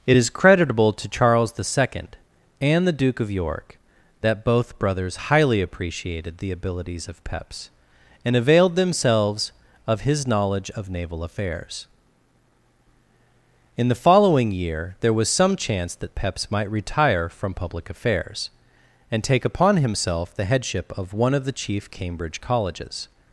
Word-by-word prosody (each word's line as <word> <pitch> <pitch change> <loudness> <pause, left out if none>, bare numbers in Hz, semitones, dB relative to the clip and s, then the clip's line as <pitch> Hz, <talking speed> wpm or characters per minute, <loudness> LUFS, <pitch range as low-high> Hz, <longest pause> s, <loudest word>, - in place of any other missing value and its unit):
It 130 0 +7
is 120 -2 +5
creditable 125 - +6
to 105 - -9
Charles 115 0 +3
the - - -7
Second. - - -2 0.4
and 160 +6 +3
the 180 - +3
Duke 130 -4 0
of 110 -3 -3
York 90 -5 -6 0.4
that 110 -1 0
both 120 0 +1
brothers 95 -3 -3
highly 145 -8 +5
appreciated 85 -2 -7
the 100 -1 -6
abilities 90 -2 -7
of - - -15
Pepys, - - -11 0.6
and 120 +1 +1
availed 165 +9 +6
themselves 115 - +1 0.3
of 110 -2 0
his 140 +3 0
knowledge 100 -4 -1
of 110 -5 -10
naval 85 -2 -8
affairs. 85 0 -8 1.9
In 120 +1 +1
the 125 - +2
following 170 - +6
year 90 0 -6
there 115 -1 +2
was 110 0 +1
some 185 +1 +4
chance 90 - -4
that - - -12
Pepys - - -4
might 105 0 -3
retire 110 - +1
from 100 +1 -7
public 85 -2 -9
affairs, - - -3 0.6
and 110 -1 -2
take 130 +3 +1
upon 190 +3 +4
himself 90 - -1
the 105 - -3
headship 110 -5 -2
of 95 0 -8
one 120 +5 +1
of 140 -1 0
the 135 0 -4
chief 100 0 -6
Cambridge 85 -2 -8
colleges. 110 -10 -4
110 Hz, 150 wpm, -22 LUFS, 90-130 Hz, 1.9 s, It